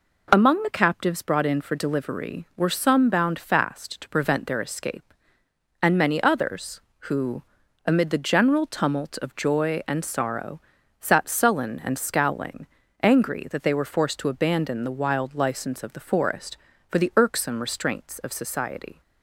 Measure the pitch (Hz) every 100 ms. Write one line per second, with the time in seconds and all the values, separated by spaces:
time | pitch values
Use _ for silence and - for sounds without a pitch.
0 | _ _ - 196 240 349 427 - 175 -
1 | 185 170 - 151 147 143 - 151 147 151
2 | - 104 - - - - 175 - 269 262
3 | 254 185 170 165 - 160 - - - -
4 | - 151 147 139 - 123 - - - -
5 | _ _ _ _ _ _ _ _ 170 180
6 | 151 151 - - - 95 - - _ _
7 | - 139 131 123 _ _ _ _ - 170
8 | 170 151 143 170 247 294 311 - 151 143
9 | 143 - 135 - 143 147 156 160 - 151
10 | - - 117 113 - 156 _ _ _ _
11 | - 160 - - 240 175 113 120 - 131
12 | - 151 143 - - - - _ _ _
13 | 202 262 - - - 151 151 143 143 -
14 | 151 - 147 131 156 170 147 117 123 131
15 | 139 135 135 143 135 123 135 127 110 -
16 | - 180 120 - - - _ _ _ 170
17 | 180 - 233 - - 117 120 - 147 -
18 | - - - - 117 - 127 - - -
19 | _ _